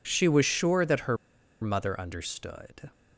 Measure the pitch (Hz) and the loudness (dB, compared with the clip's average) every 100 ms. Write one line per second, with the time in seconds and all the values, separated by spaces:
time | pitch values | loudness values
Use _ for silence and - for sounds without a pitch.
0 | - - 180 147 135 - 170 180 165 143 | -2 2 4 6 4 2 2 2 2 0
1 | - 117 _ _ _ _ 110 101 98 92 | 0 -4 _ _ _ _ -2 -2 -2 -4
2 | 90 87 - - - - - - 143 _ | -8 -8 -8 -10 -12 -14 -18 -18 -20 _
3 | _ | _